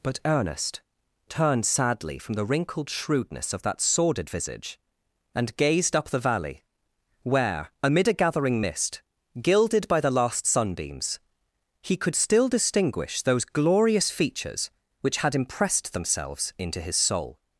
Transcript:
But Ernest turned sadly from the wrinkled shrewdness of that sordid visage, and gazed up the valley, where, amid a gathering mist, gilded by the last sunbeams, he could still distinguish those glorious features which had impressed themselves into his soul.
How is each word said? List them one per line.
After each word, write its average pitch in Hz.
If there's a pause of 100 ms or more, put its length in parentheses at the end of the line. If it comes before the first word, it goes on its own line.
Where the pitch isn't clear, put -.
But 131
Ernest 127 (480)
turned 143
sadly 117
from 107
the 104
wrinkled 151
shrewdness -
of 95
that -
sordid 143
visage, - (560)
and 120
gazed 160
up 156
the 139
valley, 101 (600)
where, 117 (120)
amid 156
a 226
gathering 139
mist, - (400)
gilded 214
by 165
the 143
last 120
sunbeams, 82 (600)
he 185
could -
still 233
distinguish 190
those 123
glorious 196
features - (320)
which 135
had 147
impressed -
themselves 71
into 87
his 85
soul. 78 (200)